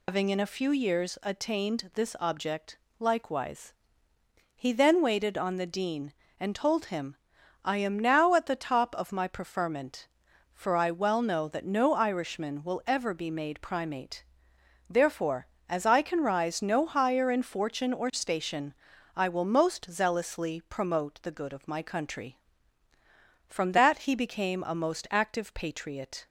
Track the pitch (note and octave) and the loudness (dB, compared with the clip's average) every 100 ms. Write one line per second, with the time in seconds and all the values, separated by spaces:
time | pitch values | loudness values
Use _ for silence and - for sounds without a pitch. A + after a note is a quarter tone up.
0 | - G3 G3 G3 G3+ - C4+ C#4+ A3+ F3 | -2 0 0 0 -2 -2 0 2 2 0
1 | F3+ - G#3 G3 - G#3 G3+ A3+ F#3 - | -2 -6 -8 -6 -4 -2 0 -2 -4 -4
2 | A3+ - E3+ D#3+ D#3 D#3 - - _ _ | -4 -2 -4 -2 -4 -6 -8 -20 _ _
3 | A3+ A3+ - D3 B2 - - _ _ _ | 0 0 -2 -4 -4 -10 -18 _ _ _
4 | _ _ _ _ _ _ B3+ A#3 C#4+ F4 | _ _ _ _ _ _ -2 6 6 6
5 | C#4 G#3 G#3 G3 F3+ F#3 F3+ F#3+ F#3 D3+ | 4 2 0 -2 -2 -2 -4 -2 -2 -4
6 | C#3+ _ _ _ F#3+ G3 D4 D#4+ - D#3+ | -8 _ _ _ -6 0 2 2 0 -6
7 | C3+ - _ _ - _ - G3+ G3+ G3+ | -6 -12 _ _ -20 _ -4 0 0 0
8 | A#3 C#4+ F4 E4+ D#4+ C4 - A#3+ A#3+ - | 4 6 6 4 2 -4 2 2 2 -2
9 | F3 F#3+ F#3 - F3+ - E3+ D3+ C3 - | -4 -4 -4 -6 -8 -2 -2 -2 -8 -12
10 | - _ _ _ _ _ G3+ F3 E3+ E3+ | -20 _ _ _ _ _ 0 4 4 2
11 | G#3 A3+ A#3 E3 D#3 D#3+ - G#3 C4+ A#3+ | 2 2 2 0 -2 -4 -2 4 4 4
12 | G#3+ F#3 D#3+ - D3+ C#3+ D#3+ F#3 - C4+ | 2 0 -4 -6 -6 -6 -4 -4 0 0
13 | A#3 E3+ E3 D#3+ D3+ D3 - F3+ E3 C#3 | -2 -4 -4 -4 -6 -8 -6 -4 -4 -8
14 | C3 - _ _ _ _ _ _ _ G3 | -10 -16 _ _ _ _ _ _ _ 4
15 | D4 - E3 B2+ - _ - F3+ A3 B3 | 4 4 -2 -2 -8 _ -6 0 6 6
16 | D4+ F4 C4 F#3 E3+ - G3+ A3+ D#4+ C#4+ | 4 0 2 2 0 -2 2 2 2 2
17 | C4 B3+ B3+ B3 - F#3+ G#3+ - B3+ A#3 | 2 2 2 0 -2 -2 -2 0 -2 -2
18 | B3 - - D#3+ - D3+ C#3+ - - - | -4 -4 -2 -4 -4 -6 -8 -12 -20 -20
19 | - - F#3 F3 F#3 B3 F4 - - E3+ | -14 -2 -2 0 2 4 4 0 -12 0
20 | F#3 F3 E3+ - E3 E3 _ - F#3 E3 | 2 2 -4 -6 -4 -6 _ -4 0 0
21 | D3 - - D3+ C#3+ C#3 - D#3 D#3+ F3 | -2 -8 -12 -8 -10 -10 -8 -8 -6 -6
22 | D3+ - A#2 - _ _ _ _ _ _ | -6 -8 -12 -16 _ _ _ _ _ _
23 | _ _ _ _ _ - F#3 F3+ C4+ D4+ | _ _ _ _ _ -4 2 6 6 4
24 | - B3+ A#3+ - F#3+ F#3 - E3 D#3+ D#3+ | -2 -2 -2 -2 -2 -2 -4 -2 -4 -4
25 | - G#3 G#3+ - G3+ - E3 - - C#3 | -2 0 0 -4 -8 -8 -8 -8 -10 -10
26 | C3 - - | -10 -14 -16